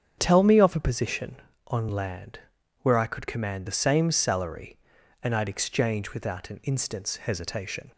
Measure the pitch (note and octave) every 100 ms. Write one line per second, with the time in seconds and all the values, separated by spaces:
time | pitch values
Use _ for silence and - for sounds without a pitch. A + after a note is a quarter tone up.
0 | _ _ - F3+ G3+ G#3+ F#3+ D#3 C#3 A#2+
1 | A#2 - - - - _ - A#2 A2 G2+
2 | F#2+ F2+ G2+ - - _ _ _ C3+ A#2
3 | A2+ - - B2 G#2 G2 F#2+ - C#3 D3+
4 | E3 D#3+ - F#2 F2 D#2 - - _ _
5 | _ _ B2 A2+ G#2 - - - A#2 G#2+
6 | G2 A2+ A2 F2+ - G2+ - C3+ - G2+
7 | - - - F2+ E2+ A2 F#2+ - -